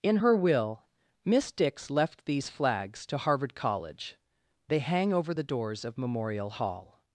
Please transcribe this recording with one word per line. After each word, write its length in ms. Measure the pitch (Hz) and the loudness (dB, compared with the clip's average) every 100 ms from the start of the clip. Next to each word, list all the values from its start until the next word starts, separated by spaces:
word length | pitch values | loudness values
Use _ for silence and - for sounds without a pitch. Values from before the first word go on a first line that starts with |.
In 140 | 196 | 4
her 220 | 214 233 220 | 4 4 4
will 480 | 180 135 107 110 _ _ _ _ 180 | 4 4 2 -6 _ _ _ _ 2
Miss 260 | 247 - | 2 2
Dix 380 | - 151 - - | 0 0 0 -2
left 360 | 143 160 - - | 0 0 -2 -4
these 240 | 143 - | -2 -4
flags 540 | - 135 104 98 113 - | -2 0 0 -6 -12 -8
to 100 | 143 | -4
Harvard 380 | 156 143 135 - | 0 0 -2 -4
College. 640 | 123 101 82 - - - _ _ _ _ - | -2 -2 -6 -12 -16 -16 _ _ _ _ -2
They 120 | 151 | -2
hang 320 | 135 180 202 | 0 0 2
over 220 | 180 160 | 0 0
the 160 | 160 143 | -4 -2
doors 380 | 131 110 107 120 | -4 -2 -6 -8
of 100 | 117 | -4
Memorial 540 | 127 117 110 104 101 | -4 -2 -2 -4 -6
Hall. 520 | - 104 90 95 _ _ | -4 -4 -4 -12 _ _